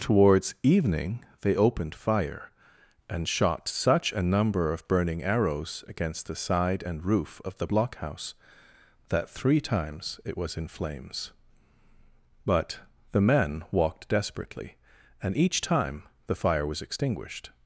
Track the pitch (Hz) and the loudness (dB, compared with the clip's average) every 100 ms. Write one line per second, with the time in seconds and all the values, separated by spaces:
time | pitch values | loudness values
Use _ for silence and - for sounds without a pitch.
0 | - 101 101 95 - - 127 196 131 78 | 4 8 8 8 2 0 4 4 4 0
1 | 76 120 - _ 101 95 110 - 80 - | -2 -6 -10 _ 0 4 4 2 -8 -4
2 | - 107 73 71 - _ _ _ _ _ | -2 0 -2 -6 -16 _ _ _ _ _
3 | - 85 80 - 92 80 - - - 156 | -8 -6 -4 2 2 0 -6 -2 2 2
4 | - 107 90 101 110 101 80 80 - 92 | 0 0 2 2 2 0 0 -2 0 0
5 | 87 82 78 113 92 73 76 - - - | 2 -2 -2 0 0 -2 -6 -12 -14 -6
6 | 82 78 - 80 - 90 90 92 87 80 | -6 -6 -10 -8 -2 0 2 -2 -4 -6
7 | 90 104 76 - 92 - 85 104 120 - | 0 0 0 -10 -12 -6 -2 0 0 -6
8 | 78 - - - _ - - _ _ _ | -10 -8 -14 -14 _ -20 -20 _ _ _
9 | _ 85 - - 127 151 - 101 78 76 | _ -2 -2 -2 2 2 2 -2 -2 -8
10 | - - - 80 85 - 82 - 80 71 | -12 -10 -8 -6 -6 -6 -8 -6 -8 -6
11 | 82 - - _ _ _ _ _ _ - | -12 -12 -12 _ _ _ _ _ _ -20
12 | - _ _ _ - 85 - - - _ | -20 _ _ _ 0 2 0 -10 -16 _
13 | _ 104 101 139 78 78 - 95 80 - | _ 2 4 4 2 -4 -2 0 0 -2
14 | - 104 - - - - - _ _ - | -2 -2 -2 -10 -12 -12 -14 _ _ -20
15 | - - 98 101 180 - - 160 76 73 | -20 -6 -4 0 0 0 -2 -2 -2 -8
16 | - _ - - 92 78 73 76 - - | -14 _ -6 -2 0 0 -2 -6 -8 -4
17 | 139 85 52 - - _ | -4 -4 -8 -14 -16 _